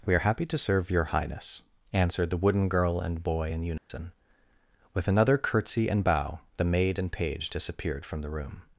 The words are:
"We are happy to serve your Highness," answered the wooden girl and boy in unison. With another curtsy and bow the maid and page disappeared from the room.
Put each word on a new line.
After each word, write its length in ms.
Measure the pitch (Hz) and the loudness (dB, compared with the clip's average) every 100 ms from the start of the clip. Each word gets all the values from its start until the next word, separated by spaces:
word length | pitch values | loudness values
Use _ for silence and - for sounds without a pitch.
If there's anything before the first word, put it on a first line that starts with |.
"We 100 | - | 2
are 60 | 90 | 2
happy 260 | 104 110 | 2 0
to 120 | 165 - | -2 -2
serve 340 | - 98 87 | 2 2 2
your 200 | 90 80 | 0 2
Highness," 520 | 78 71 69 - - _ _ _ | -2 -2 -6 -6 -8 _ _ _
answered 400 | 98 87 - 85 | 2 2 2 0
the 60 | 87 | 2
wooden 320 | 98 101 95 | 2 4 2
girl 320 | 92 90 87 | 2 2 0
and 200 | 87 82 | -2 -4
boy 320 | 85 80 80 | -2 -2 -2
in 120 | 82 | -4
unison. 500 | 85 80 - - 85 _ _ _ _ _ _ _ _ | -4 -6 -8 -12 -12 _ _ _ _ _ _ _ _
With 160 | 95 87 | -4 2
another 300 | 101 113 135 | 4 4 4
curtsy 500 | - 110 - - 113 | 2 0 0 0 2
and 160 | 104 | 2
bow 360 | 90 78 71 82 _ - | 2 2 0 -8 _ -2
the 60 | |
maid 340 | 87 87 92 92 | 0 2 0 -2
and 120 | 92 | -4
page 400 | - 82 71 - | -4 -4 -4 -6
disappeared 560 | 80 - - 85 69 | -4 -4 -4 -6 -6
from 160 | - 78 | -6 -8
the 80 | 76 | -6
room. 340 | 76 71 - - | -6 -8 -12 -18